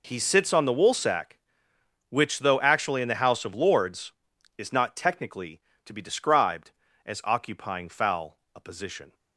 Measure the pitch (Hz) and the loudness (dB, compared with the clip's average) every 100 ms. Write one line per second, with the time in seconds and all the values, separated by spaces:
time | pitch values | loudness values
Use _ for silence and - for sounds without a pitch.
0 | - 123 - 196 202 170 139 123 214 247 | -10 -6 2 2 4 2 2 4 4 4
1 | 110 87 - _ _ _ _ _ _ _ | -2 -2 -6 _ _ _ _ _ _ _
2 | _ 127 147 - 139 135 139 151 - 131 | _ 0 0 2 4 4 4 4 2 -2
3 | 120 107 127 120 107 101 180 147 92 87 | -2 0 2 2 -4 0 4 4 2 -6
4 | - _ _ _ _ - 104 131 123 - | -16 _ _ _ _ -14 -4 -2 -2 0
5 | 175 180 120 98 87 80 _ _ - 104 | -2 -2 -10 -10 -12 -14 _ _ -18 -16
6 | 101 - 151 151 101 85 _ _ _ _ | -12 -6 2 4 2 -2 _ _ _ _
7 | - 107 104 113 - 104 - 92 87 - | -12 -10 -4 -4 -4 -12 -8 -10 -10 -4
8 | 107 87 78 _ _ - - 87 95 - | -2 -2 -8 _ _ -20 -18 -12 -12 -12
9 | 69 _ _ | -18 _ _